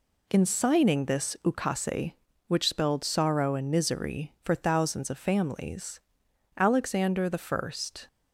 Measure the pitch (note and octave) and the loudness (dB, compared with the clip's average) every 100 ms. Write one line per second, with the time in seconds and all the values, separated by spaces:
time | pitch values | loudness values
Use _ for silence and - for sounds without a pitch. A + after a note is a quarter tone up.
0 | _ _ _ G3 F#3 - B3 E4 A#3+ C#3+ | _ _ _ 2 4 2 4 6 6 4
1 | C3+ C#3+ - - F3 - C#3+ C#3 - - | 0 -2 -2 -2 -2 0 -4 -2 -4 -4
2 | - _ _ _ _ E3+ - - D3+ C#3+ | -4 _ _ _ _ 0 0 0 0 0
3 | - - D#3 D3+ C#3 C3+ C3+ D#3+ D#3+ B2 | -2 0 2 2 0 0 0 0 0 -4
4 | C#2+ B2+ D3+ _ - E3 E3+ D#3+ D#3+ - | -4 -6 -10 _ -4 -2 2 0 0 -4
5 | - - - G3+ D#3+ - D2+ E3+ - - | -8 -6 -2 0 0 -4 -8 -10 -12 -16
6 | _ _ _ _ _ - F#3+ B3+ B3 F#3+ | _ _ _ _ _ 2 4 4 0 0
7 | F#3+ F#3 F#3 F3 - - - - - - | 0 0 -2 -4 -2 -4 -4 -8 -10 -12
8 | - _ _ | -20 _ _